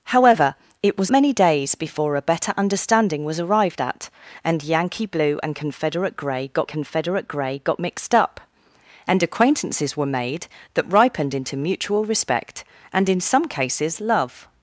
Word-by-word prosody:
However, 235 - +6 0.3
it 200 0 +2
was 195 +2 0
many 275 +1 +5
days 160 - +3
before 150 -2 -3
a 140 - 0
better 165 +2 0
understanding 200 -4 +2
was 155 +2 -4
arrived 195 0 +1
at, - - -5 0.3
and 165 -2 -1
Yankee 165 +7 -1
blue 155 -7 0
and 155 -1 -4
Confederate 155 +5 -4
gray 135 -1 -4
got 135 - -2
Confederate 160 +5 -3
gray 140 -2 -4
got - - -2
mixed - - -3
up, - - +3 0.7
and 185 +1 +3
acquaintances 170 - +1
were 145 -2 -2
made 130 +5 -4 0.3
that - - -1
ripened 195 - +4
into 135 +1 -5
mutual 195 +7 -1
respect 220 0 -2 0.3
and 190 +1 +2
in 190 -1 +2
some 265 - +2
cases 150 - -2
love. 215 - -1
165 Hz, 155 wpm, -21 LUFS, 145-200 Hz, 0.7 s, However